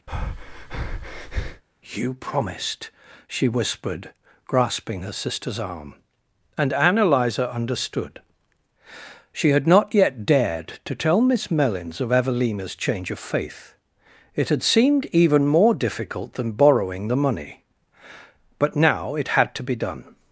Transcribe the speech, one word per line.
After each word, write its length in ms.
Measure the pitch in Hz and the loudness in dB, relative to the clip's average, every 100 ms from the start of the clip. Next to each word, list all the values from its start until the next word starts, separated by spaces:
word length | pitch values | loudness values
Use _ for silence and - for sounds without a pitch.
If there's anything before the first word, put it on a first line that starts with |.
| - - - - - - - - - - - - - - - - _ _ - | -8 -6 -6 -8 -12 -16 -12 -8 -6 -8 -10 -14 -6 -4 -4 -10 _ _ -12
"You 240 | - 127 | -4 -4
promised," 760 | 131 - 143 101 90 - - - _ - - _ | -4 -4 -2 -4 -6 -8 -8 -14 _ -20 -20 _
she 220 | - 127 | -2 0
whispered, 640 | 120 104 - 107 87 - _ _ _ - | 0 -2 -4 -8 -8 -12 _ _ _ -2
grasping 560 | 127 120 - - 95 | 2 2 -2 -8 -8
her 80 | 95 | -8
sister's 480 | - 123 - 131 98 | -6 -6 -6 -8 -6
arm; 380 | 95 85 73 - _ _ _ _ _ - | -8 -8 -14 -18 _ _ _ _ _ -4
and 160 | 139 | -2
Ann 240 | 135 156 208 | 2 2 2
Eliza 560 | 202 135 120 113 127 | 2 4 2 -2 -4
understood. 680 | 123 117 120 - - 85 - _ _ _ _ _ _ - - - - _ | -4 -4 -4 -4 -6 -8 -12 _ _ _ _ _ _ -20 -20 -20 -20 _
She 160 | - 151 | 0 2
had 180 | 139 139 | 4 6
not 260 | 185 214 | 6 6
yet 320 | 208 170 127 | 2 2 0
dared 540 | 104 143 107 82 82 - | 2 2 2 -4 -8 -14
to 100 | - | -10
tell 260 | 131 160 185 | -4 2 2
Miss 300 | 254 254 - | 4 0 0
Mellins 480 | 156 135 92 85 82 | 0 2 0 -6 -6
of 140 | 120 | 2
Evelina's 640 | 127 127 123 123 101 92 - | 2 2 0 0 -2 -8 -6
change 340 | - 104 92 | -4 -4 -6
of 80 | 110 | -8
faith; 560 | - 135 78 - - _ _ _ _ _ _ - | -4 -4 -4 -12 -20 _ _ _ _ _ _ -4
it 120 | 135 | -2
had 140 | 143 | 0
seemed 440 | - 226 262 285 - | 2 4 4 2 2
even 380 | 170 165 147 | 4 6 4
more 300 | 143 156 220 | 4 6 4
difficult 600 | 170 117 - 98 95 104 | 4 -2 -4 -8 -8 -8
than 180 | - 117 | -4 -4
borrowing 560 | 107 143 127 95 92 107 | 6 6 6 0 -4 -2
the 80 | 127 | 0
money; 480 | 143 82 73 - _ _ _ _ - - - _ _ _ | 0 -2 -8 -16 _ _ _ _ -20 -20 -20 _ _ _
but 180 | - 143 | -2 4
now 400 | 160 98 95 151 | 2 2 -4 -6
it 180 | - | 0
had 180 | - 127 | 2 2
to 100 | - | -2
be 100 | 131 | -6
done. 400 | 117 101 71 - _ _ | -4 -4 -6 -16 _ _